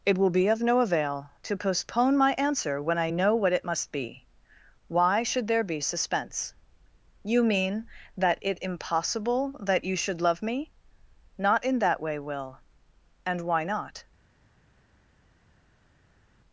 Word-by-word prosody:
"It 200 -2 +3
will 190 -1 +4
be 185 +2 +3
of 220 +2 +2
no 240 +1 +4
avail 150 - 0
to 205 - -3
postpone 225 +8 +1
my 270 0 +5
answer 265 - -1
when 170 +3 0
I 165 -1 0
know 190 +6 +3
what 190 -5 +2
it 180 - 0
must 170 -2 -2
be. 130 -5 -7 0.6
Why 180 +6 +3
should 245 0 -1
there 230 0 +2
be 165 -8 -4
suspense?" 175 +4 -2 0.7
"You 235 +3 +2
mean 205 0 +1 0.3
that 185 -2 +2
it 195 -2 -2
impossible 220 +9 -1
that 195 -2 +1
you 185 0 -2
should 175 -1 -2
love 170 +1 +2
me?" 250 +8 -4 0.7
"Not 200 +5 +3
in 260 -1 +1
that - - +2
way, 155 -1 -4
Will." 140 -2 -8 0.7
"And 180 -1 -2
why 165 -2 0
not?" 210 +2 -6
190 Hz, 145 wpm, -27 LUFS, 170-230 Hz, 0.7 s, my